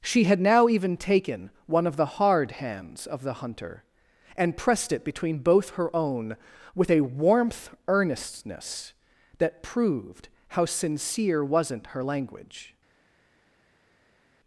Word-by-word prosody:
She 240 -2 +3
had 200 0 +4
now 230 +5 +7
even 190 -6 +1
taken 185 - 0 0.2
one 165 +1 +2
of 170 -4 -1
the 155 0 +2
hard 185 -3 +2
hands 100 - -10
of 150 -3 -9
the 135 -1 -5
hunter 115 -9 -12 0.5
and 175 -3 0
pressed 240 -5 +1
it - - -2
between 160 +1 -4
both 175 +7 +4
her 170 -3 -4
own, 125 -9 -3 0.4
with 185 -1 +1
a 160 -3 +6
warmth 185 - +1
earnestness 195 0 -3 0.4
that - - -1
proved 190 - -3 0.2
how 175 - +1
sincere 170 +1 -1
wasn't 140 -6 -1
her 130 -1 -7
language. 140 -3 -8
165 Hz, 130 wpm, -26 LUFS, 135-190 Hz, 0.5 s, now